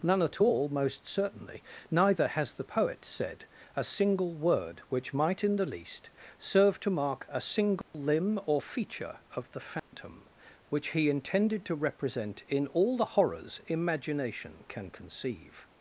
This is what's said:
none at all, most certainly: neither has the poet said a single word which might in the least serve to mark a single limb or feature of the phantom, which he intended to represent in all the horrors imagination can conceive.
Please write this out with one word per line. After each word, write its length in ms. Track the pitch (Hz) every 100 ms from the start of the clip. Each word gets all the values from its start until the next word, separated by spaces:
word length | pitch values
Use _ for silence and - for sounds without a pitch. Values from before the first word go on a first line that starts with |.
none 180 | 165 190
at 200 | 165 -
all, 280 | 214 123 143
most 380 | 143 139 - -
certainly: 560 | - 196 - - - - - -
neither 380 | 165 196 185 135
has 240 | - 139
the 100 | -
poet 440 | - - 202 -
said 420 | - - 92 - - - -
a 80 | -
single 560 | 127 - 202 190 180 160
word 420 | 165 131 82 82 -
which 240 | 127 -
might 300 | 135 160 190
in 140 | 208 202
the 100 | 175
least 440 | 87 - - - - - -
serve 420 | - 196 202 185
to 120 | 208
mark 340 | 170 139 135 -
a 120 | 135
single 600 | - - 208 190 - 151
limb 380 | 143 151 190 214
or 160 | - 147
feature 600 | - - - - 85 - -
of 160 | - 123
the 100 | -
phantom, 680 | - 170 _ - - 85 - _ - - _
which 220 | 147 -
he 180 | 160 147
intended 560 | 143 - 196 214 214
to 100 | -
represent 680 | 156 147 - 131 120 107 98 -
in 200 | 139 139
all 280 | 170 214 254
the 200 | -
horrors 440 | - 156 82 - -
imagination 1000 | - 165 175 156 156 147 123 - - 78 -
can 220 | - 95
conceive. 760 | - 87 - 131 92 - - - _